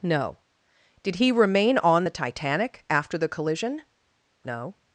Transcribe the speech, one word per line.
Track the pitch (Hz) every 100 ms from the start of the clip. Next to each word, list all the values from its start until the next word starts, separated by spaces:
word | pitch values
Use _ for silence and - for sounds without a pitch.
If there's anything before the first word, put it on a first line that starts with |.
"No." | 180 156 104 - _ _ _ _ _ _
"Did | 196 180
he | 254
remain | 233 202 196 214 262
on | 170 165
the | 175
Titanic | - 127 - 143 151 240 - -
after | 151 151 170
the | 160
collision?" | - 156 160 233 302 _ _ _ _ _ _
"know." | 131 117 123 - _